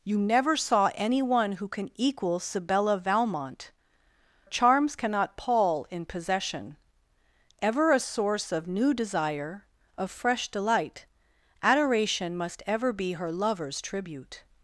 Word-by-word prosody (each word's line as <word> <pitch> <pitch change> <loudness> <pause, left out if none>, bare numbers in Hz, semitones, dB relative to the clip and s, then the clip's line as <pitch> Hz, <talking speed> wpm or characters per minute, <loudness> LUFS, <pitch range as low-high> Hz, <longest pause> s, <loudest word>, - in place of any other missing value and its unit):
you 210 +1 -1
never 250 +10 +3
saw 210 -7 +4
any 230 +6 +1
one 240 -6 +2
who 200 +1 -7
can 200 0 -7
equal 205 -9 -1
Sibella 200 +2 0
Valmont! 190 - -2 0.7
Charms 280 +4 +4
cannot 210 -6 -2
pall 195 - +1
in 175 -2 -8
possession. 175 -4 -4 0.9
Ever 295 +10 +3
a 270 - +6
source 210 -4 -2
of 165 0 -3
new 225 +11 +2
desire, 170 - -4 0.3
of 190 0 -5
fresh 245 0 -1
delight, 220 +2 -1 0.6
adoration 220 -10 +3
must 175 0 -7
ever 235 +5 0
be 190 -3 -4
her 175 -1 -6
lover's 170 -6 -3
tribute! 165 -9 -9
205 Hz, 125 wpm, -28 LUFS, 180-235 Hz, 0.9 s, a